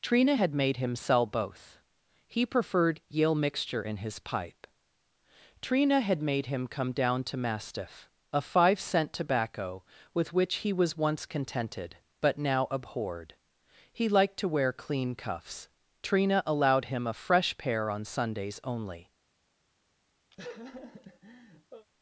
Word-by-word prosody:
Trina 255 +4 +5
had 185 - +2
made 135 -2 +2
him 125 -1 -2
sell 120 0 +3
both. 105 - -6 0.5
He 240 +1 0
preferred 180 - +2
"Yale 155 +1 +3
mixture" 145 -6 -1
in 105 0 -5
his 105 +1 -8
pipe; - - -7 0.9
Trina 275 +2 +4
had 190 - 0
made 140 -2 0
him 125 -2 -3
come 130 -1 -3
down 125 0 +1
to 130 - -5
"Mastiff," 115 -4 -6 0.2
a 145 - +2
five 180 +6 +5
cent 165 -6 0
tobacco 110 - -2 0.3
with 170 -1 -1
which 185 0 +2
he 210 - -2
was 175 -4 +1
once 155 -1 0
contented, 120 - -6 0.2
but 145 -1 +3
now 135 -2 +1
abhorred. 110 -11 -6 0.6
He 230 - -1
liked 195 -2 +4
to 195 - -1
wear 140 -5 +2
clean 130 -2 -4
cuffs; - - -8 0.3
Trina 195 0 +3
allowed 135 -4 +4
him 120 -1 -4
a 115 - -2
fresh 180 +9 +2
pair 110 -6 -1
on 105 +1 -5
Sundays 110 -4 -4
only. 105 -9 -7
135 Hz, 135 wpm, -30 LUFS, 120-175 Hz, 0.9 s, Trina